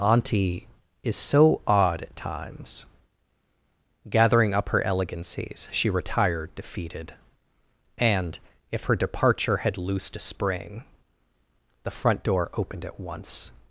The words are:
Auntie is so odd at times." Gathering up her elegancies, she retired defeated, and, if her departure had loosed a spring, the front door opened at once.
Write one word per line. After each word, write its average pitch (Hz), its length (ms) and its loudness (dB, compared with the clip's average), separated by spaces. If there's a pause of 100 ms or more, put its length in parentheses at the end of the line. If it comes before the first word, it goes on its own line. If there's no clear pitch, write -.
Auntie 101 640 2 (360)
is 113 120 -2
so 151 520 6
odd 92 340 2
at - 140 -14
times." - 720 -6 (1200)
Gathering 113 440 4
up 101 160 0
her 107 120 2
elegancies, - 920 -2
she - 180 0
retired 87 680 0
defeated, 82 580 -10 (840)
and, 95 420 0 (320)
if - 140 -6
her 120 100 4
departure 110 640 0
had - 200 -2
loosed 95 380 -2
a - 40 -8
spring, 95 640 -2 (1000)
the 101 80 -6
front - 320 0
door 92 300 0
opened 90 300 -6
at - 160 -12
once. - 520 -6 (180)